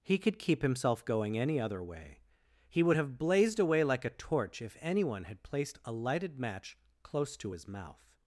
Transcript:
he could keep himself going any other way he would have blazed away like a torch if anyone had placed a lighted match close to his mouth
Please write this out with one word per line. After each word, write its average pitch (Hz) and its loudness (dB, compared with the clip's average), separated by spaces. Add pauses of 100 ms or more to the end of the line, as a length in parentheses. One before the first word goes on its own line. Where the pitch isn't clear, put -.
he 190 2
could 196 0
keep - 2
himself 127 0
going 110 0
any 139 0
other 101 -4
way 80 -12 (480)
he 165 2
would 170 6
have 139 -2
blazed 196 2
away 160 4
like 131 0
a 120 -2
torch - -4
if 110 -12
anyone 156 0
had 98 -14
placed - -4
a 120 -8
lighted 135 -4
match 107 -6 (260)
close 143 -2
to 98 -6
his 87 -12
mouth 95 -12 (100)